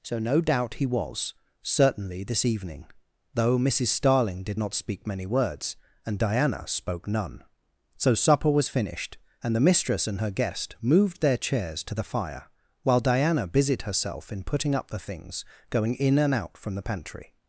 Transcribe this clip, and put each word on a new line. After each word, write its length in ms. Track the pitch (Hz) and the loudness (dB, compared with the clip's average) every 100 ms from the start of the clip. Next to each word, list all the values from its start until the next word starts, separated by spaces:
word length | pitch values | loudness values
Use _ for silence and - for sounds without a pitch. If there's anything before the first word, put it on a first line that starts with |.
So 140 | - 117 | -4 -4
no 220 | 113 147 | 2 2
doubt 340 | 160 127 123 | 4 0 0
he 100 | - | -2
was. 480 | 135 120 73 58 - - _ _ | 0 0 -2 -6 -10 -12 _ _
Certainly 600 | - - 135 - 95 90 | -4 4 4 4 -6 -6
this 200 | 98 113 | -2 0
evening; 440 | 123 110 92 73 - - _ _ _ | 0 0 -4 -10 -16 -20 _ _ _
though 240 | 120 117 127 | 0 2 4
Missus 320 | 131 - 120 | 2 2 0
Starling 500 | - 135 135 110 90 | 2 4 4 2 -2
did 180 | 95 101 | -4 -2
not 160 | 104 | -2
speak 320 | - - 98 | -4 -6 -6
many 200 | - 95 | -6 -6
words, 500 | 92 127 107 76 - - _ _ | -2 0 0 -4 -10 -10 _ _
and 120 | - 101 | -6 0
Diana 520 | 107 110 143 82 - | 2 2 2 -2 -6
spoke 360 | - - 87 | -6 -4 -6
none. 380 | - 107 87 - - _ _ _ _ _ | -2 -2 -4 -8 -18 _ _ _ _ _
So 160 | 135 | 2
supper 360 | 113 - 147 151 | 4 4 4 4
was 200 | 147 139 | 2 2
finished, 480 | 127 95 - - - _ _ | -2 -2 -6 -12 -14 _ _
and 100 | 117 | -2
the 140 | 113 151 | 4 4
mistress 400 | 180 - 101 - | 4 0 -2 -2
and 140 | 98 | -2
her 120 | 107 | -2
guest 460 | 95 107 - - - | -2 -2 -4 -12 -4
moved 400 | 113 175 202 - | 4 4 4 2
their 160 | 147 123 | 0 2
chairs 440 | - 131 87 78 | 0 -2 -2 -8
to 100 | - | -6
the 80 | 104 | -6
fire, 480 | 104 120 85 69 - _ _ _ | -4 -4 -4 -8 -16 _ _ _
while 180 | 135 123 | 2 2
Diana 460 | 123 123 151 160 92 | 4 2 2 2 2
busied 360 | 135 139 131 | 0 2 0
herself 480 | - - 98 - - | -2 -4 -4 -8 -8
in 140 | 104 | -8
putting 300 | - 143 147 | -4 -2 0
up 140 | 139 - | -2 -4
the 100 | 104 | -8
things, 480 | - 85 - - - - _ | -8 -10 -10 -12 -14 -20 _
going 240 | 120 110 | 0 0
in 240 | 123 139 139 | 2 4 4
and 160 | 147 | 4
out 240 | 127 87 - | 0 -4 -8
from 180 | 110 | -6
the 80 | 98 | -6
pantry. 520 | - 98 73 - - _ | -4 -6 -8 -14 -16 _